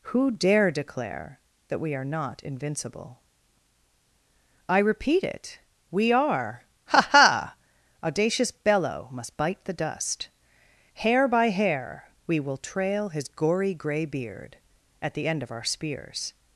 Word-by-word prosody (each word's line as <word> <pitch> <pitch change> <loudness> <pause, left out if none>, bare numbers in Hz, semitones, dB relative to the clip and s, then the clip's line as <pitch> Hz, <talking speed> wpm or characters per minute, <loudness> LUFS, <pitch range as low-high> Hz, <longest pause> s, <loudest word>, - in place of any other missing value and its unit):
Who 265 +2 +1
dare 200 -1 +4
declare, 145 -3 -8 0.3
that - - -4
we 155 -2 -4
are 130 0 -6
not 150 -2 -6
invincible? 145 +1 -8 1.5
I 185 +2 +4
repeat 245 - +2
it, 485 0 -8 0.3
we 210 +7 +2
are. 265 +5 +1 0.2
Ha! - - +6
ha! 285 0 +8 0.5
Audacious 220 - +1
Bello 200 -10 0
must 120 -1 -11
bite 160 +6 -2
the 190 - -5
dust! 160 -3 -4 0.7
Hair 245 +6 +4
by 235 -2 +4
hair, 190 - -2 0.2
we 165 -2 +1
will 140 -2 -5
trail 200 +6 -3
his 145 -6 -7
gory 180 +5 0
gray 150 -1 -3
beard 130 -9 -10 0.4
at - - -4
the 150 0 -4
end 160 -4 -1
of 120 - -12
our 115 0 -10
spears! 150 +4 -5
175 Hz, 135 wpm, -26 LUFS, 150-215 Hz, 1.5 s, ha